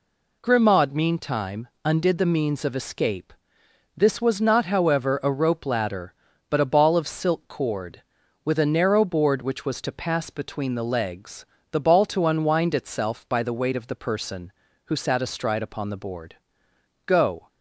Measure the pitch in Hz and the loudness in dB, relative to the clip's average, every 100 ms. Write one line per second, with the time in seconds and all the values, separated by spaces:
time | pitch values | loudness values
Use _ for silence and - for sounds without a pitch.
0 | _ _ _ _ - 247 220 190 143 143 | _ _ _ _ 2 4 6 6 4 0
1 | 165 165 - 120 95 101 123 _ 156 160 | 0 -2 -2 -4 -4 -6 -10 _ 0 2
2 | 185 175 175 165 151 143 143 127 - - | 2 2 2 2 0 -2 -4 -4 -8 -2
3 | 135 95 - - _ _ _ _ _ - | -2 -2 -10 -20 _ _ _ _ _ 0
4 | 208 - 233 196 214 226 175 196 170 143 | 0 2 -2 0 2 2 2 0 2 2
5 | 131 139 143 135 160 165 139 117 107 95 | 0 0 -2 0 0 0 -2 -2 -2 -6
6 | 87 _ _ _ _ 147 135 151 151 170 | -10 _ _ _ _ -2 2 4 6 4
7 | 151 - 185 165 _ - 127 101 87 - | -2 -4 -2 -2 _ -4 -4 -4 -8 -14
8 | _ _ _ _ - 156 147 160 185 208 | _ _ _ _ -2 0 2 2 4 4
9 | 202 160 151 135 120 131 139 123 - - | 2 2 2 0 -4 -4 -6 -6 -8 -8
10 | 175 165 - - 139 - 135 120 117 120 | -4 -4 -4 -10 -8 -6 -4 -2 -2 -2
11 | 98 90 - - - _ _ 156 151 175 | -2 -6 -16 -20 -20 _ _ 0 4 6
12 | 208 196 165 160 151 156 170 147 - - | 4 2 2 2 2 2 2 -2 -4 -4
13 | 110 117 _ 120 117 117 127 127 120 120 | -4 -4 _ -2 -2 -2 -2 -2 -6 -8
14 | - 107 - 95 90 _ _ _ _ 151 | -4 -4 -6 -10 -12 _ _ _ _ -4
15 | - 127 123 - 117 110 107 - 101 98 | 0 -2 -2 -4 -4 -2 -4 -8 -8 -8
16 | 101 87 82 - _ _ _ _ _ _ | -10 -12 -14 -20 _ _ _ _ _ _
17 | - 180 120 82 _ _ | 0 2 2 -2 _ _